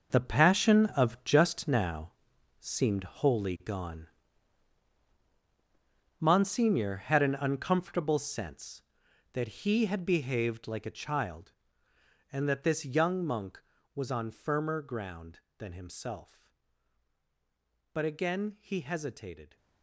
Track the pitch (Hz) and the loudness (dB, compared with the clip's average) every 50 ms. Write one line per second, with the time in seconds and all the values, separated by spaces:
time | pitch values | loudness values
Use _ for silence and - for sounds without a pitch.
0 | _ _ - 127 127 - - 135 156 180 190 - - 226 214 214 220 214 - 143 | _ _ 2 2 2 2 4 6 6 6 6 4 4 6 6 6 4 2 2 2
1 | 127 113 - - _ - - 147 175 170 - - - 156 135 113 92 87 80 78 | 2 2 0 -8 _ 4 6 6 6 4 0 -6 -2 0 0 2 2 0 -4 -6
2 | 80 - _ _ _ _ _ _ _ _ _ _ - - - - 135 113 101 98 | -10 -12 _ _ _ _ _ _ _ _ _ _ -12 -8 -2 0 0 2 0 0
3 | 92 - - - - 143 123 110 98 95 92 - - - 101 92 90 85 82 80 | -4 -8 -8 0 2 2 2 2 0 -4 -4 -4 -6 -6 -6 -6 -6 -8 -10 -12
4 | 80 - _ _ _ _ _ _ _ _ _ _ _ _ _ _ _ _ _ _ | -16 -18 _ _ _ _ _ _ _ _ _ _ _ _ _ _ _ _ _ _
5 | _ _ _ _ _ _ _ _ _ _ _ _ _ _ _ _ _ _ _ _ | _ _ _ _ _ _ _ _ _ _ _ _ _ _ _ _ _ _ _ _
6 | _ _ _ _ 160 156 170 196 202 196 - - 233 220 196 127 104 98 98 98 | _ _ _ _ 4 6 6 6 4 2 2 2 2 4 4 4 2 0 -2 -4
7 | - - 156 147 143 139 135 139 143 135 139 135 - - 185 180 175 - - 175 | -2 2 4 4 4 2 0 0 0 -2 -2 -2 0 0 0 0 0 -2 -4 -2
8 | 151 156 151 147 - - - - 98 78 69 - - - - - _ _ _ _ | 0 2 0 0 0 -4 -6 -6 -8 -8 -10 -14 -16 -16 -16 -18 _ _ _ _
9 | _ _ _ _ _ _ _ 131 120 113 - - - 208 208 233 233 180 196 196 | _ _ _ _ _ _ _ -6 -6 -6 -8 -4 0 2 2 2 2 0 0 -2
10 | 175 185 180 160 131 127 131 120 117 117 113 113 - - 110 107 - 110 - - | 0 0 0 0 0 0 0 0 0 0 -2 -4 -8 -6 -6 -6 -6 -8 -10 -10
11 | - - 147 143 120 90 78 80 95 _ _ _ _ _ _ _ _ _ _ _ | -6 -4 -2 -2 -2 -4 -6 -12 -16 _ _ _ _ _ _ _ _ _ _ _
12 | _ _ _ _ _ _ - 139 143 143 139 135 - 160 156 - - 139 123 156 | _ _ _ _ _ _ -6 -2 0 0 -2 0 0 0 0 0 -4 -2 2 2
13 | 160 175 185 185 180 151 123 110 98 95 - - _ _ _ _ _ _ _ 139 | 2 2 0 -2 -2 -2 -2 -4 -4 -8 -12 -18 _ _ _ _ _ _ _ -8
14 | 135 120 131 117 113 113 - - - - 147 151 156 156 160 156 143 135 123 113 | -4 -4 -4 -4 -4 -6 -10 -8 -4 -2 -2 -2 -2 -2 -6 -6 -6 -6 -6 -6
15 | 101 92 87 82 82 82 82 - _ _ _ _ 110 95 87 92 92 87 - - | -6 -8 -10 -12 -14 -16 -18 -20 _ _ _ _ -12 -10 -10 -10 -12 -12 -12 -10
16 | - 127 107 87 73 _ _ _ _ _ _ _ _ _ _ _ _ _ _ _ | -8 -8 -8 -8 -12 _ _ _ _ _ _ _ _ _ _ _ _ _ _ _
17 | _ _ _ _ _ _ _ _ _ _ _ _ _ _ _ _ _ _ _ 160 | _ _ _ _ _ _ _ _ _ _ _ _ _ _ _ _ _ _ _ -4
18 | 151 160 151 - 185 175 180 196 208 208 202 _ _ - 196 185 131 131 175 160 | -4 -4 -2 -2 -2 -2 -2 -2 -4 -4 -6 _ _ -6 -6 -6 -4 -4 -6 -4
19 | 151 131 110 - - 92 82 76 76 76 _ _ _ _ _ _ | -4 -6 -8 -8 -12 -12 -12 -14 -18 _ _ _ _ _ _ _